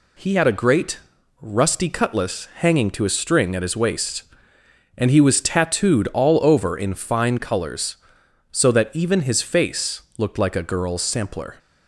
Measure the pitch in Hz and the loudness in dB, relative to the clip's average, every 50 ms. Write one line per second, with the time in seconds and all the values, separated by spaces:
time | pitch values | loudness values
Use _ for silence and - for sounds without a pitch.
0 | _ _ _ - - 185 196 185 160 135 104 - 113 123 135 165 - - - - | _ _ _ -8 -4 0 0 4 4 2 2 4 4 4 4 4 2 -4 -10 -12
1 | _ _ _ _ _ _ _ _ - 110 101 110 143 160 - - 185 160 - - | _ _ _ _ _ _ _ _ -14 -4 0 2 2 2 2 -2 -2 -4 0 -2
2 | 240 - - 107 90 92 - - - - - - - 170 165 151 110 98 - - | -2 0 0 -2 -2 -2 -6 -12 -14 -18 -8 0 2 2 2 2 0 0 -2 -2
3 | 107 95 - - - - 170 156 107 90 92 92 90 87 - 110 117 110 - - | -2 -2 -2 -4 -2 0 2 2 2 0 -2 -4 -4 -4 -2 -2 -2 -2 -2 -4
4 | - - - - - _ _ _ _ _ _ _ _ _ _ _ _ _ _ - | -8 -8 -8 -12 -14 _ _ _ _ _ _ _ _ _ _ _ _ _ _ -2
5 | 123 127 139 151 147 139 120 - - - - 170 160 165 - - - 196 160 107 | 0 4 6 6 6 6 4 2 -2 -2 0 0 0 0 -2 0 2 2 2 2
6 | 98 - - 117 131 151 165 139 - 147 156 123 - 87 85 73 101 98 92 - | 2 0 -2 0 2 4 2 4 4 4 4 4 2 -2 -4 -4 -4 -6 -6 -6
7 | - - 120 113 117 120 123 120 - - 117 95 82 73 58 - - - - _ | -4 -4 -2 0 0 0 0 -2 -2 -2 -4 -2 -2 -4 -6 -8 -8 -8 -8 _
8 | _ _ _ _ _ _ _ _ _ _ - - - 127 117 117 110 - - 160 | _ _ _ _ _ _ _ _ _ _ -4 2 2 4 4 4 2 0 -2 -4
9 | 175 170 196 190 143 127 113 - - - - 175 147 90 - - - - - - | -2 0 0 0 0 0 -2 -2 -2 0 0 0 0 0 -4 -8 -8 -8 -8 -12
10 | _ _ _ - 110 101 - - 101 92 - 95 85 - 95 90 90 90 90 87 | _ _ _ -4 -4 -4 0 -2 -2 0 0 -4 -4 -2 -4 -4 -2 -2 -4 -4
11 | - - - 123 101 - - 85 67 - - - _ _ _ _ _ | -4 -4 -4 -4 -6 -6 -8 -12 -12 -12 -16 -20 _ _ _ _ _